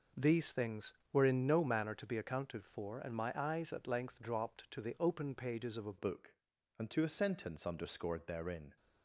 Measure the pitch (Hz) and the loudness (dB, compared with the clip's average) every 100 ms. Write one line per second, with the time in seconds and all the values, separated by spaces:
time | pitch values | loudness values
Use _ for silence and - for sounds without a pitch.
0 | _ - 139 165 - - 117 107 - - | _ 2 4 4 2 0 -2 -2 -8 -14
1 | _ 143 135 127 131 160 143 113 107 107 | _ 6 6 6 4 4 4 2 0 -6
2 | 104 113 - 131 135 113 - - 101 120 | -2 -2 0 -4 -2 -8 -8 -8 -6 -6
3 | 131 113 113 - 143 160 160 - - 123 | -4 -2 -2 -2 -2 -2 -4 -6 -2 -2
4 | 127 - 117 113 117 - - - 110 - | -2 -10 -2 -2 -2 -6 -12 -6 -6 2
5 | 175 170 143 127 127 117 120 110 104 95 | 2 2 -6 -4 -4 -4 -4 -4 -6 -2
6 | 101 - - _ _ _ _ - 110 - | -2 -2 -10 _ _ _ _ -8 0 2
7 | 156 - 202 180 87 80 90 85 85 - | 2 2 2 0 -4 -4 -4 -2 -4 -2
8 | 85 82 - 82 85 85 71 - _ _ | -2 -2 -4 -4 -4 -4 -8 -18 _ _